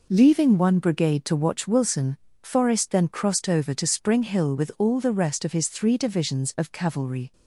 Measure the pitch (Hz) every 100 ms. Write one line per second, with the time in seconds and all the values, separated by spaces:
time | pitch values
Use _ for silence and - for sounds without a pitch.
0 | _ 190 269 311 294 190 185 185 175 156
1 | 160 147 - 156 160 - - 240 247 151
2 | 135 139 - _ - 254 247 220 - 190
3 | 170 - 202 185 - 165 143 139 160 -
4 | - 233 220 196 147 135 151 - 214 254
5 | 247 196 160 - 165 165 - - 214 247
6 | 254 190 151 135 135 - 165 - 175 147
7 | 131 127 127 _